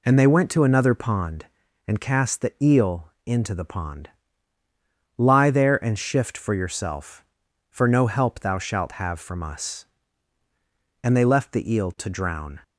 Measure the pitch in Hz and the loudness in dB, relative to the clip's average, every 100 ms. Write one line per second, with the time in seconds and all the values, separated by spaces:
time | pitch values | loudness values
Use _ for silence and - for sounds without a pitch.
0 | 123 135 139 165 - 165 139 131 127 120 | 4 6 6 4 2 2 4 4 2 0
1 | - 101 85 80 - _ _ _ - 107 | -2 -2 -4 -8 -14 _ _ _ -6 -4
2 | - 131 135 - 123 _ 143 139 98 85 | -2 -2 0 -2 -6 _ 4 4 4 -2
3 | 80 _ - 120 104 90 85 95 78 73 | -10 _ -4 -2 -2 -6 -6 -8 -8 -12
4 | 71 _ _ _ _ _ _ _ _ _ | -18 _ _ _ _ _ _ _ _ _
5 | _ - 123 135 143 139 139 139 117 104 | _ -2 4 4 4 4 2 2 -2 -4
6 | - 139 120 - - 101 90 - 92 71 | -2 -2 -2 -8 -6 -4 -4 -6 -8 -8
7 | - - _ _ _ _ _ - 123 123 | -12 -20 _ _ _ _ _ -2 2 4
8 | 120 135 123 - 101 95 - 104 87 - | 2 0 -2 -2 -4 -4 -4 -4 -4 -6
9 | 90 85 - 87 80 73 - - - _ | -6 -6 -10 -8 -8 -10 -12 -12 -20 _
10 | _ _ _ _ _ _ _ _ _ _ | _ _ _ _ _ _ _ _ _ _
11 | 123 123 123 139 - 113 - 113 92 - | 0 2 4 2 0 -6 -2 -2 -2 -6
12 | 107 92 92 80 76 73 _ | -10 -6 -6 -6 -10 -14 _